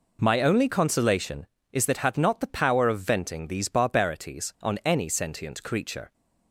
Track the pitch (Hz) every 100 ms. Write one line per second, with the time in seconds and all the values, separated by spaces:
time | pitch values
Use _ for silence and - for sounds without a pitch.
0 | _ - 110 120 139 214 262 - 156 -
1 | 117 95 - 71 - _ _ 135 - 131
2 | 135 147 175 226 - - 143 127 120 107
3 | 95 107 87 82 78 95 98 123 120 120
4 | 95 78 - 71 - _ 110 104 151 165
5 | 80 - 82 73 78 69 - 110 - -
6 | 55 _ _ _ _